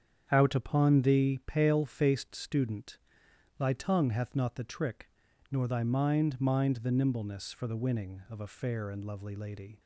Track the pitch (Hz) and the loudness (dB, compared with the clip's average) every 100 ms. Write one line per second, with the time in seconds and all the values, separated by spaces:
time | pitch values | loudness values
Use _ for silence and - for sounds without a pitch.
0 | _ _ _ 139 139 131 - 147 147 143 | _ _ _ 4 4 2 0 2 6 6
1 | 127 139 135 135 - 156 151 151 147 - | 6 4 2 -2 -4 2 4 2 0 0
2 | 143 135 - - - 147 117 104 - - | 2 2 -4 -14 -2 -2 0 -4 -10 -20
3 | _ _ _ _ _ _ 131 131 - 185 | _ _ _ _ _ _ -4 -2 0 2
4 | 139 110 123 139 123 - 117 - 143 - | 2 0 -2 -2 -2 -4 -10 -6 -6 -6
5 | - _ _ _ _ 135 123 120 117 131 | -20 _ _ _ _ -4 -2 -2 0 0
6 | 143 151 156 127 135 135 135 123 120 127 | 2 2 0 0 0 2 2 0 0 2
7 | 135 117 104 98 - - 120 113 127 117 | 2 -2 -6 -8 -12 -8 -6 -4 -2 -2
8 | 95 95 95 107 104 - 127 117 101 101 | -6 -12 -14 -12 -12 -8 -6 -4 -6 -6
9 | 101 101 104 101 104 101 98 107 | -8 -10 -10 -10 -10 -10 -14 -18